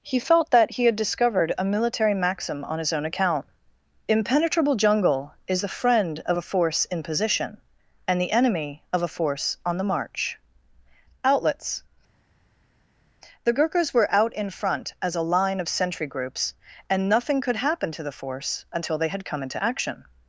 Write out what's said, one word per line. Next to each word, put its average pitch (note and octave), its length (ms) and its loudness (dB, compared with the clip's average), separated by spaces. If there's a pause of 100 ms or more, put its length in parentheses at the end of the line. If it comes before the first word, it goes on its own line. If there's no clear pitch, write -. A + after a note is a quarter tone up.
He - 140 -2
felt E4 320 4
that A#3 220 6
he A#3+ 140 0
had A#3 100 6
discovered G#3 640 0
a F#3+ 60 0
military G#3+ 500 0
maxim F3+ 500 -2
on D#3+ 140 -4
his D#3 120 -2
own D3+ 140 -2
account. D#3+ 400 -2 (640)
Impenetrable C#4+ 680 2
jungle F#3+ 600 2 (100)
is F#3 160 -2
the G3 80 -4
friend G#3 520 0
of F3 180 0
a F3 60 -2
force E3+ 420 0
in E3 180 -4
position, D#3+ 580 -4 (460)
and F3+ 140 0
the F3+ 100 -2
enemy F3+ 600 0
of F3 100 0
a E3+ 60 -2
force - 560 -2
on F3 120 0
the F#3+ 60 -2
march.... - 560 -4 (880)
Outlets, - 580 0 (1600)
the A#3+ 80 4
Gurkhas D#4+ 400 2
were A3+ 200 4
out A3 200 4
in G#3 180 -4
front E3 500 -4
as F3 140 -2
a E3 160 0
line F#3+ 300 2
of E3 80 -4
sentry F3+ 380 -2
groups, C3 460 -6 (360)
and F#3+ 200 0
nothing B3 320 2
could B3 140 -2
happen G#3+ 380 -2
to D#3 100 -8
the D3 80 -4
force - 640 -8
until E3 260 -4
they D#3+ 80 0
had F#3+ 180 -6
come D3 160 -4
into C3 220 -6
action. A3 400 -4 (260)